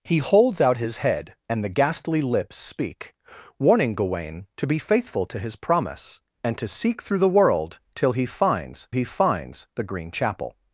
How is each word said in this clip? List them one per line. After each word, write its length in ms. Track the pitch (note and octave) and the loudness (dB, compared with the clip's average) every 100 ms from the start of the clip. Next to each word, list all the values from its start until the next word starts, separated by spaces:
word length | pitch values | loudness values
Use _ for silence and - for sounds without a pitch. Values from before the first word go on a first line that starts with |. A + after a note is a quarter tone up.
He 140 | - E3 | 0 0
holds 420 | C3 G3 B3 G3 | 4 6 6 4
out 180 | C3+ A#2+ | 2 2
his 280 | A#2 - | -2 -2
head 300 | C3+ E2 D#2+ _ - | 0 0 -6 _ -4
and 160 | A2+ | -2
the 60 | G2+ | 0
ghastly 540 | F#2 C#3+ E3 - D#3+ | 0 0 0 -2 -2
lips 320 | C3+ A#2 F2+ | 2 0 -2
speak, 580 | - - - G#2 - - _ _ - - _ | -10 -12 -6 -8 -8 -18 _ _ -20 -20 _
warning 340 | C#3 A#3 B2+ | 4 4 2
Gawain 540 | G#2 F#2+ F2+ D#2 E2 G2+ - | 0 -2 -2 -6 -10 -14 -8
to 80 | |
be 140 | C#3 D#3 | -4 -4
faithful 480 | - A3+ A#3+ - F#2 | 0 0 0 -4 -4
to 100 | A2 | -4
his 180 | A2+ | -6
promise 680 | - - E3+ F#2+ C2+ - - _ _ | -8 0 0 0 -8 -12 -16 _ _
and 140 | A#2+ A2+ | -4 -4
to 100 | A2 | -6
seek 360 | - A3+ A#3 | -2 -2 -2
through 160 | - G3 | -2 2
the 160 | F#3+ | 4
world 440 | F#3+ F3+ F2 D#2+ - _ | 6 4 2 -2 -12 _
till 200 | - C3+ | 0 0
he 120 | A#2+ | 2
finds 640 | B2 - F#3+ G#2 C2 - - | -2 0 0 0 -4 -14 -6
he 120 | B2+ | -4
finds 640 | A#2+ - F#3+ F#2 B1+ - - - | -4 0 2 2 -4 -16 -10 -8
the 80 | |
Green 260 | G2+ F#2+ E2 | -6 -6 -8
Chapel. 460 | - A#2 G2 B1 _ _ | -2 -2 -2 -10 _ _